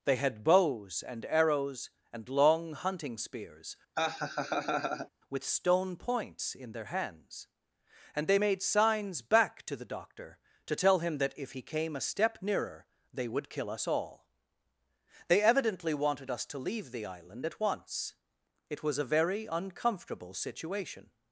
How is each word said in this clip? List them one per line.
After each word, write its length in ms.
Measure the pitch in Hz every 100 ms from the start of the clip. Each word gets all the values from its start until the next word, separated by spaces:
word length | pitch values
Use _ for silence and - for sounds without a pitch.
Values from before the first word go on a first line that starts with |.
They 120 | -
had 280 | 123 139 110
bows 600 | 107 185 170 117 98 -
and 220 | - 117
arrows 640 | 110 156 160 147 139 127 - _ _
and 160 | 117 110
long 460 | 139 147 165 170
hunting 440 | 147 185 185 143 113
spears, 600 | - 117 95 78 - - _ - 160 - 147 - 135 151 147 151 143 139 - _ _
with 140 | 135
stone 520 | - - 180 185 190 180
points, 600 | - 247 117 - - -
in 160 | 120
their 140 | 113 101
hands; 600 | 185 139 80 _ - - _ _ _ _ - - -
and 100 | 156
they 140 | 196
made 260 | 208 190
signs 580 | - 208 220 214 202 165
back 420 | - 226 196 -
to 100 | -
the 100 | 135
Doctor 540 | 113 104 87 - 82 82 _ _
to 120 | - 151
tell 220 | 190 190
him 180 | 170 147
that 160 | 139 -
if 140 | 135
he 100 | 135
came 360 | - 156 160 143
a 40 |
step 400 | - - 220 -
nearer 460 | 196 190 107 80 - _ _
they 140 | 127 120
would 220 | 123 143
kill 200 | 143 107
us 160 | 113
all. 440 | - 139 85 - _ _ _ _ _ _ _ _ _ - -
They 140 | 185
evidently 520 | 208 247 226 185 165
wanted 380 | 147 147 139 131
us 140 | 123
to 140 | - 139
leave 340 | 139 226 143
the 120 | 117
island 420 | 101 90 85 110
at 140 | 156 -
once. 560 | 214 143 - - - _ _ _ _ _ _
It 140 | 147
was 160 | 151 131
a 60 |
very 420 | 127 156 170 202 214
uncomfortable 880 | 170 190 - 240 190 - 107 90
situation. 800 | - 135 - 160 202 170 - 92 _ _